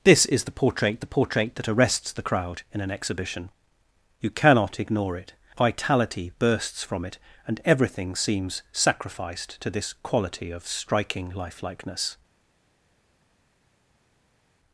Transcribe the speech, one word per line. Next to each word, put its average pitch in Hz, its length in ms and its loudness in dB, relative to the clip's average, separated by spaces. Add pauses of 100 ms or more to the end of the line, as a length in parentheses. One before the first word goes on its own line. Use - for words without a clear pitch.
This 180 220 8
is 131 200 0
the - 120 -10
portrait 113 460 0
the - 120 -14
portrait 117 440 0
that 120 120 -6
arrests 110 440 2
the 101 100 -8
crowd 92 400 -4 (100)
in 104 80 -6
an 98 120 -4
exhibition. 92 580 -6 (720)
You 110 80 -2
cannot 120 500 6
ignore 101 380 -2
it, - 160 -14 (240)
vitality 117 800 0
bursts - 460 0
from 90 200 -6
it, 92 140 -10 (300)
and 107 180 -4
everything 117 480 2
seems 95 480 -2 (100)
sacrificed - 920 -4
to 107 100 -4
this - 220 -6
quality 92 580 -4
of 85 160 -12
striking 95 640 -4
lifelikeness. 90 880 -8 (2500)